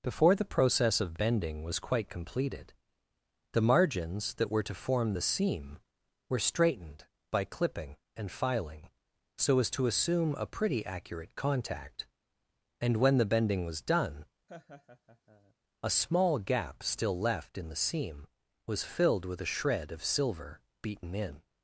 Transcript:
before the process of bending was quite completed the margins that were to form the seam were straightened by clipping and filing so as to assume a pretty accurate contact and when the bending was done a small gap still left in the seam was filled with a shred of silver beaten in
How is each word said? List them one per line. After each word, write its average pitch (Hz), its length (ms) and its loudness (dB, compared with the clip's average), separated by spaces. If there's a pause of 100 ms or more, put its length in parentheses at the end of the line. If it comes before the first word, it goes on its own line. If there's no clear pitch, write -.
before 156 300 6
the 202 180 -2
process 123 480 4
of 87 140 -2
bending 87 500 0
was 82 160 -4
quite - 300 -2
completed - 640 -6 (760)
the 117 100 4
margins 110 720 2
that - 140 0
were 107 140 2
to 104 100 -4
form 117 400 0
the 92 80 0
seam 80 600 -2 (500)
were 123 180 0
straightened 101 600 0 (240)
by 101 120 2
clipping 80 540 -4 (180)
and 104 160 -6
filing 85 600 -4 (440)
so 131 240 4
as 120 120 2
to 127 160 0
assume 165 480 2
a 107 100 -4
pretty 160 400 -2
accurate 87 500 -8
contact 98 720 -4 (720)
and 120 180 2
when 135 200 6
the 107 140 4
bending 101 340 2
was 82 160 -6
done 90 440 -2 (1600)
a 107 80 -2
small 170 480 2
gap 98 460 -4
still 98 360 -2
left 98 400 -2
in 82 120 -6
the 80 60 -8
seam 80 520 -4 (380)
was 107 180 -2
filled 120 420 2
with 90 160 -4
a 85 100 -4
shred 90 400 -2
of 82 120 -10
silver 80 580 -2 (200)
beaten 95 340 -6
in 85 300 -6 (180)